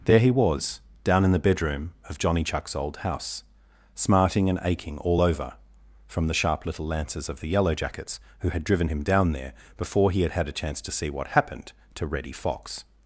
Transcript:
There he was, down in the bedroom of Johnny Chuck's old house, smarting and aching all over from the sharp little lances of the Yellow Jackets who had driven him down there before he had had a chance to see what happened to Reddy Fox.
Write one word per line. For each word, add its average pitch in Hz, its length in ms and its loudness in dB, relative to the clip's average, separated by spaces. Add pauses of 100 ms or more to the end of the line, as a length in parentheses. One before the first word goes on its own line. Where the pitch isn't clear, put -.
There 113 140 8
he 127 120 6
was, 98 500 0 (220)
down 95 200 4
in 95 80 6
the 87 140 2
bedroom 82 480 0 (160)
of 76 80 -10
Johnny 85 260 0
Chuck's - 320 -6
old 73 220 -6
house, - 460 -6 (500)
smarting 95 560 4
and 92 140 0
aching 82 340 -4
all 87 240 2
over 73 360 0 (520)
from 80 200 -2
the 80 60 0
sharp 80 320 -2
little 80 200 -6
lances 78 420 -6
of - 140 -10
the 80 80 -8
Yellow 90 260 2
Jackets - 460 -8 (180)
who 92 80 -2
had 82 160 -2
driven 85 240 2
him 76 180 -2
down 95 280 2
there 65 240 -8 (240)
before 98 320 2
he 95 100 0
had 82 120 0
had 80 160 -2
a 73 40 -10
chance 76 300 -6
to - 80 -12
see - 180 -6
what 69 200 -8
happened - 440 -2 (220)
to 87 100 -6
Reddy 67 280 -6
Fox. - 520 -10 (200)